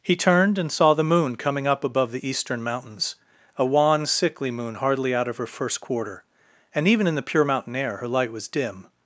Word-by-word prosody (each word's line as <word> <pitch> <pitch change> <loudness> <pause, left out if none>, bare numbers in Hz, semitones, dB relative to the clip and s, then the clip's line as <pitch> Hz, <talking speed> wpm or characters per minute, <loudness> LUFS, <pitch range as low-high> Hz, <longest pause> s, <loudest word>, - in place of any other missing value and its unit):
He 180 - +3
turned 185 +3 +4
and 165 -5 -2
saw 155 -2 +6
the 160 - +1
moon 160 -5 +2
coming 140 +1 -2
up 140 0 +1
above 130 -3 0
the 130 +2 -7
eastern 130 -2 -3
mountains, 120 -3 -4 0.4
a 130 - +1
wan, 150 +3 +3
sickly 150 -6 +1
moon 120 -2 -7
hardly 135 0 0
out 125 0 0
of 120 0 -6
her 120 - -5
first 125 +2 -4
quarter, 110 -7 -6 0.5
and 150 +4 0
even 215 -1 +5
in 165 -3 +1
the 140 - -2
pure 150 +1 +2
mountain 130 -3 -2
air 135 +1 -3
her 120 - -7
light 130 -1 0
was 110 -3 -9
dim. 100 - -5
135 Hz, 220 wpm, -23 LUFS, 120-155 Hz, 0.5 s, saw